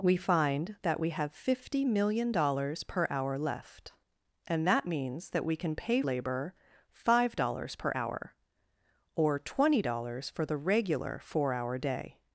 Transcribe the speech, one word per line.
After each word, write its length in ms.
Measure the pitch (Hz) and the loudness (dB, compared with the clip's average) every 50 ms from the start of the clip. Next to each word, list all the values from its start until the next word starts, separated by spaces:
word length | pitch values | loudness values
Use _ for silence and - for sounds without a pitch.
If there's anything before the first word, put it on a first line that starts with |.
We 160 | 196 180 185 | 6 4 4
find 600 | 180 - - 180 165 147 143 139 139 165 208 208 _ | 4 4 2 4 4 4 2 2 0 -2 -4 -8 _
that 180 | - 170 156 - | -2 -2 0 0
we 120 | 160 165 | 0 -2
have 200 | 143 160 151 147 | 0 -2 -4 -4
fifty 540 | - - - 262 254 - - - - 277 277 | -4 -4 0 0 0 0 -2 -4 -2 0 2
million 460 | 269 214 202 202 208 214 226 240 240 | 2 2 2 2 2 2 0 0 0
dollars 520 | 226 180 151 143 135 135 139 139 151 - - | 2 2 2 2 2 0 -2 -2 -4 -6 -8
per 220 | - - 190 170 - | -4 -2 -2 -2 0
hour 260 | 143 139 135 135 135 | 0 -2 -2 -2 -2
left, 540 | 139 151 147 - - - - - - _ - - _ _ _ _ _ _ _ _ _ _ | -2 -2 -2 -2 -4 -8 -16 -20 -18 _ -20 -20 _ _ _ _ _ _ _ _ _ _
and 200 | - 170 160 160 | -2 -2 0 2
that 200 | 175 208 277 - | 2 2 2 0
means 420 | 180 170 147 135 127 127 156 - - | -2 -2 -2 -2 -4 -6 -8 -10 -4
that 160 | - 160 - | -4 -2 0
we 100 | 165 160 | 0 -2
can 200 | - - 160 156 | -2 -2 -4 -4
pay 260 | - - - 233 262 | -4 -2 0 0 0
labor 540 | 262 139 127 123 127 131 127 127 139 185 - _ _ _ - - _ _ | 2 0 -2 -2 -2 -2 -2 -2 -4 -6 -10 _ _ _ -20 -20 _ _
five 460 | _ - - - 233 240 247 240 - | _ -4 2 2 4 4 2 0 0
dollars 400 | - 135 120 120 - - - - | 0 0 0 -2 -4 -6 -8 -10
per 160 | - - 151 | -4 -4 -2
hour, 420 | - 131 117 113 - - - - _ _ _ _ _ _ _ _ _ _ _ _ _ _ _ _ _ | -2 0 -2 -2 -4 -6 -10 -12 _ _ _ _ _ _ _ _ _ _ _ _ _ _ _ _ _
or 240 | - 156 151 143 143 | 2 2 2 2 0
twenty 440 | - - - - 277 311 302 233 | -4 -6 0 2 4 6 4 4
dollars 480 | 151 123 117 120 120 120 120 127 147 - | 2 0 -2 -2 -4 -4 -6 -6 -8 -8
for 160 | _ - 156 | _ -4 -2
the 100 | 151 156 | -2 -2
regular 640 | 143 143 175 202 226 214 185 156 127 - - - - | -2 2 2 2 2 2 2 0 0 0 -4 -6 -8
four 300 | - - - 160 143 135 | -12 -4 -2 0 0 0
hour 240 | 127 123 120 120 127 | 0 -2 -2 -4 -4
day. 440 | 127 135 139 131 135 - - - _ _ _ | -2 -2 -2 -2 -2 -6 -10 -14 _ _ _